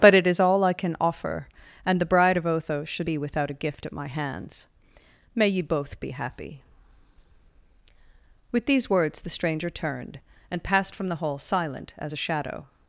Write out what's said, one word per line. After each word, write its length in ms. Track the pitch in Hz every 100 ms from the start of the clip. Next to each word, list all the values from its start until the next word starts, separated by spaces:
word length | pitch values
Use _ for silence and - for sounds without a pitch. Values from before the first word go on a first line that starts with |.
"But 140 | 208
it 100 | 190 180
is 120 | 180
all 240 | 185 196
I 100 | 190
can 240 | 180 180 160
offer, 480 | 170 - - 160 139 - - -
and 160 | - 185
the 40 |
bride 300 | 170 180 180
of 120 | 185 165
Otho 360 | 160 - 147
should 260 | 156 -
be 140 | 160 156
without 320 | 143 156 143
a 40 |
gift 320 | 143 151 - 151
at 60 |
my 160 | - 143
hands. 600 | 147 143 95 - - - _ _ - _ _ _
May 140 | 226 208
ye 140 | 185
both 380 | 151 156 139 -
be 100 | 127
happy!" 500 | 127 127 - - 135 _ - _ - _ - _ - _ _ _ _ - _ - - _ _ _
With 140 | 240 240
these 240 | 269 -
words, 320 | 190 156 -
the 80 | 180
stranger 400 | - 170 156 170
turned 500 | - 156 127 - 143 _ - _
and 120 | 175
passed 320 | - 196 190
from 140 | - 190
the 80 | 165
hall 220 | 160 143
silent 560 | - 190 160 127 - -
as 160 | 151
a 40 | 151
shadow. 500 | - 156 143 - 147 _